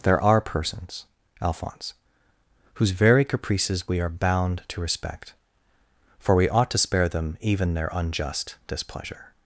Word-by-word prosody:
There 95 -1 +4
are 110 +1 +6
persons, 85 -1 -6 0.4
Alphonse, - - -5 0.8
whose 110 - +2
very 110 +8 +6
caprices 100 -8 -1
we 90 -1 -1
are 85 0 -2
bound 90 0 -1
to - - -7
respect, 85 0 -5 0.8
for 100 - +2
we 90 0 +5
ought 120 +3 +2
to - - +2
spare 90 -2 +3
them 80 0 -5
even 95 -5 0
their 80 0 -3
unjust 85 -2 -4
displeasure." - - -9
90 Hz, 140 wpm, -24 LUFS, 85-105 Hz, 0.8 s, are